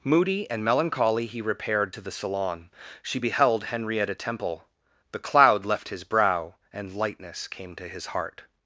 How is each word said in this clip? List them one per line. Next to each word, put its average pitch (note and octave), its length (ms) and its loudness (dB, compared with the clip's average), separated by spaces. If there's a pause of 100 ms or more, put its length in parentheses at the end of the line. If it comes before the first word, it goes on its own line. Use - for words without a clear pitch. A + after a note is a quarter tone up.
Moody F3+ 460 2
and A2 140 -4
melancholy, A#2+ 640 2
he A2+ 140 -8
repaired G#2 520 0
to G#2+ 100 -12
the F#2+ 100 -8
salon; F#2+ 580 -4 (340)
she - 160 -4
beheld A#2 480 4
Henrietta A2 500 -2
Temple, G2+ 500 -6 (460)
the G#2 80 -6
cloud A#2+ 460 6
left G#2 240 -2
his F#2 140 -8
brow, F#2 520 2 (160)
and G2+ 220 -8
lightness G2 540 -6
came F2+ 280 -12
to F2 120 -12
his F2 200 -10
heart. - 360 -6 (220)